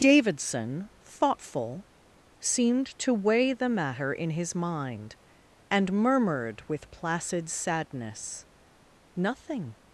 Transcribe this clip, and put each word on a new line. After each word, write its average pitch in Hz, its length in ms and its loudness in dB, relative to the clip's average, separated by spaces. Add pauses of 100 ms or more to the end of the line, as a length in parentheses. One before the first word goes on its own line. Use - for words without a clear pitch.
Davidson, 185 880 4 (140)
thoughtful, 156 800 -2 (540)
seemed 247 460 2 (140)
to 254 140 2
weigh 226 380 4
the 254 160 -2
matter 143 460 -2
in 165 160 -4
his 170 260 -4
mind, 139 640 -6 (540)
and 196 200 4
murmured 196 760 2
with - 260 -6
placid 170 580 -4
sadness: 143 960 -6 (720)
"Nothing!" 190 600 -4 (160)